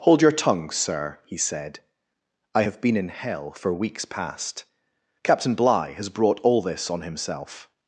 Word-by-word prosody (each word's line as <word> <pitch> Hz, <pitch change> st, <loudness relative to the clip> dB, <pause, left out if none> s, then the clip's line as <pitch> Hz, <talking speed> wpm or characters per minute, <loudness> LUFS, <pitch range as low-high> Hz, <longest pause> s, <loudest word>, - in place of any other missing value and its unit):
'Hold 165 Hz, -2 st, +7 dB
your 155 Hz, -, +10 dB
tongue, 95 Hz, -, +1 dB
Sir,' 75 Hz, 0 st, -1 dB
he -, -, -11 dB
said; -, -, -2 dB, 0.8 s
'I 110 Hz, -, +6 dB
have 105 Hz, 0 st, -2 dB
been 120 Hz, -2 st, +3 dB
in 95 Hz, -4 st, -1 dB
hell -, -, -7 dB
for -, -, -2 dB
weeks 110 Hz, +4 st, -4 dB
past; -, -, -6 dB, 0.6 s
Captain 125 Hz, -, +3 dB
Bligh 110 Hz, -, +3 dB
has 100 Hz, +5 st, -7 dB
brought 105 Hz, +1 st, +2 dB
all 120 Hz, -1 st, +5 dB
this 95 Hz, -, -4 dB
on 85 Hz, -1 st, -4 dB
himself.' 80 Hz, -2 st, -8 dB
105 Hz, 170 wpm, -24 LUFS, 85-120 Hz, 0.8 s, your